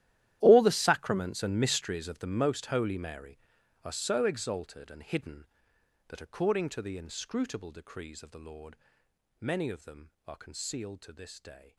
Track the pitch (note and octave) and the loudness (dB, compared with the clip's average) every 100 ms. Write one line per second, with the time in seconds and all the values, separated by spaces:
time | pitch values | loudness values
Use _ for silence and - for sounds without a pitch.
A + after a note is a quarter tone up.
0 | _ _ _ _ - A#3 A3 - - D#3+ | _ _ _ _ 12 12 10 4 2 2
1 | - G2 F2+ - G2+ G2+ B2+ - - F2 | 2 0 -2 -2 0 2 2 0 -2 -6
2 | D#2+ D#2+ F#2 G2+ C#3+ C3 - B2+ A2 F#2+ | -6 -8 -4 0 0 0 -2 -2 0 -2
3 | E2+ C#2+ C#2 C#2+ _ _ _ _ - - | -6 -10 -14 -20 _ _ _ _ -10 -6
4 | - A3+ A#3 C3 - F#2+ F2 D#2+ C#2+ D#2 | -2 0 0 -2 -4 -6 -6 -16 -16 -16
5 | - D#3+ E2 D2 D2 _ _ _ _ _ | -6 -6 -6 -16 -20 _ _ _ _ _
6 | _ - - - F#3 G3+ E3+ - G2+ F#2 | _ -16 -14 -2 0 0 -2 -6 -8 -8
7 | E2 - - A#3 B3+ A2 F2+ D#2+ - - | -10 -12 -6 -4 -4 -6 -12 -14 -14 -12
8 | D#2+ D2+ D2+ D#2+ D#2+ D#2 D#2 - _ _ | -12 -14 -16 -16 -14 -14 -16 -20 _ _
9 | _ _ _ _ A#2 F3+ D3 F2 - D2 | _ _ _ _ -4 -2 -4 -6 -12 -18
10 | D#2 _ - D#2 - E2+ - C#3 G2+ G2 | -20 _ -16 -16 -14 -10 -8 -8 -8 -12
11 | - D#2+ F#2 - - C2+ C#2 | -16 -18 -18 -18 -18 -20 -20